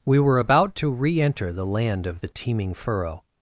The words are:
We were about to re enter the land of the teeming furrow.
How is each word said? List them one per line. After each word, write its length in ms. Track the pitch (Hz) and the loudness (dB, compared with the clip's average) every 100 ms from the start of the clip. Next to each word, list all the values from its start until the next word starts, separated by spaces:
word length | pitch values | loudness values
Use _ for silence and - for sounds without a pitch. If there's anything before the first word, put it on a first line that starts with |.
We 160 | - 139 | 4 4
were 200 | 139 127 | 4 2
about 380 | 117 143 196 - | 4 4 4 0
to 140 | 151 | -2
re 300 | 123 143 170 | 0 0 2
enter 320 | 147 139 92 | 0 0 -4
the 140 | 87 95 | -4 -2
land 400 | 104 117 95 90 | 0 0 -2 -4
of 160 | 87 | -6
the 80 | - | -10
teeming 460 | - - 113 95 | -8 -4 -2 -2
furrow. 500 | 90 - 104 85 80 _ _ | -6 -4 -4 -4 -8 _ _